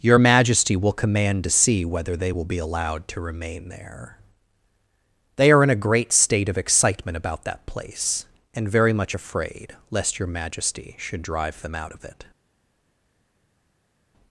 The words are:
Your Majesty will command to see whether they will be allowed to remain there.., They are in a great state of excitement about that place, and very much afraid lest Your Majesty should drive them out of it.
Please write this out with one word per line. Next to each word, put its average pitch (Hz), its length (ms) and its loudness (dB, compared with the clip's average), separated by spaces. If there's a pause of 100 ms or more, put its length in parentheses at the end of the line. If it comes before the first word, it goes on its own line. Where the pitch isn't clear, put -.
Your 120 140 8
Majesty 120 600 6
will 101 160 2
command 101 500 0
to 87 60 -4
see 101 340 2
whether 85 320 -4
they 92 160 -4
will 87 160 -4
be 87 140 -4
allowed 80 480 -6
to - 140 -10
remain 82 480 -10
there.., - 500 -18 (1200)
They 143 140 8
are 143 120 8
in 139 80 6
a 104 140 0
great 117 280 2
state 104 360 2
of 95 80 -2
excitement 92 600 0
about 80 280 -8
that - 200 -10
place, - 640 -8 (260)
and 110 160 -4
very 113 240 4
much 101 220 -2
afraid - 600 -8 (180)
lest - 280 -4
Your 95 80 -4
Majesty - 720 -8
should - 220 -10
drive 80 400 -6
them 78 140 -10
out 78 180 -10
of - 100 -20
it. - 220 -18 (2000)